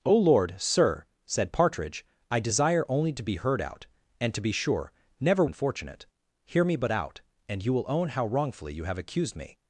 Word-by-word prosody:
"O 205 - +7
Lord, 150 - +5
sir," 95 - +3 0.2
said - - -1
Partridge, - - +1 0.3
"I 120 - +3
desire 145 +9 +3
only 150 +4 +1
to 130 - -8
be 110 -3 -3
heard 130 +6 0
out; - - -9 0.3
and 120 -2 -1
to 105 - -4
be 110 +1 0
sure, - - -1 0.3
never 185 0 +4
unfortunate: 140 -2 -5 0.4
hear 175 +1 +3
me 175 -1 +1
but 125 -6 -1
out, 110 - -3 0.3
and 100 0 -6
you 130 - +2
will 125 - 0
own 160 +5 0
how 125 -3 -2
wrongfully 120 - -3
you 80 - -8
have 95 +1 -5
accused 165 - -3
me. - - -13
130 Hz, 200 wpm, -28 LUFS, 110-160 Hz, 0.4 s, O